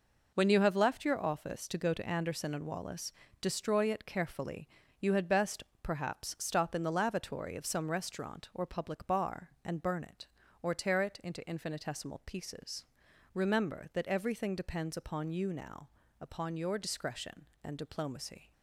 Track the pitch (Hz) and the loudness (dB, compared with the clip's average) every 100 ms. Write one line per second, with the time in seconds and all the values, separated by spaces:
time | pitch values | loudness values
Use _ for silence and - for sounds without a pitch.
0 | _ _ _ - 196 202 202 190 220 - | _ _ _ 4 8 10 8 8 4 4
1 | 294 269 156 151 - - - 175 170 165 | 0 2 2 0 -4 -6 -4 0 2 2
2 | - 170 170 160 151 147 151 156 - 170 | 2 2 2 -2 -2 -4 -4 -4 -6 -6
3 | - - - - 190 - - 208 214 214 | -8 -10 -20 -4 -2 0 2 4 4 0
4 | - 196 165 - 139 - - - _ _ | -2 -2 -2 -2 -6 -6 -12 -20 _ _
5 | 196 196 175 196 208 - - _ - 151 | 4 4 6 4 4 -4 -12 _ -4 -2
6 | 139 - - - - 185 165 170 160 165 | -2 -4 -8 -6 0 2 2 0 0 2
7 | 226 214 - - 87 85 - 170 156 175 | 2 0 -4 -6 -6 -6 -2 -2 0 -2
8 | - - 139 - - - 180 - 165 156 | -4 -8 -10 -10 -12 -6 -4 -4 -4 -8
9 | - 185 180 - 180 _ - 170 180 180 | 0 2 2 -4 -12 _ -4 0 0 -2
10 | - - - _ - _ 170 170 202 185 | -4 -14 -20 _ -20 _ -2 0 2 2
11 | 202 - 175 156 - 165 165 151 - 143 | 2 -2 -8 -8 -6 -6 -4 -4 -6 -6
12 | 139 143 - 185 - - - - - _ | -8 -10 -8 -8 -8 -12 -10 -10 -12 _
13 | _ - - 185 190 220 190 - - - | _ -20 -8 0 4 4 2 -4 -4 -4
14 | - 190 220 220 208 185 - 175 160 160 | 0 0 0 0 -2 -2 -2 -2 -2 -4
15 | - 156 156 170 196 156 - 50 143 _ | -4 -2 -2 0 0 -2 -6 -12 -16 _
16 | _ _ - - 165 165 170 208 185 - | _ _ -10 -4 -4 -2 0 0 -2 -4
17 | 135 120 - - - _ 151 147 151 - | -4 -4 -10 -10 -20 _ -8 -6 -6 -4
18 | 151 127 - - - _ | -4 -4 -10 -12 -20 _